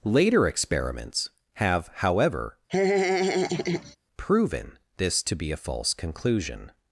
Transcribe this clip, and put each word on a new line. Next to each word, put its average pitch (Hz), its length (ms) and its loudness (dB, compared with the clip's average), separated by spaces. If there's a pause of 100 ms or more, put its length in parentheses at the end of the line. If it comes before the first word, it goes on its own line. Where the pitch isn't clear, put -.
Later 151 440 4
experiments 62 800 -2 (260)
have, 90 420 0
however, 92 600 0 (1600)
proven 190 640 0 (180)
this 90 280 0
to - 100 -2
be 78 160 -4
a 78 60 -2
false - 380 -4
conclusion. 80 800 -4 (200)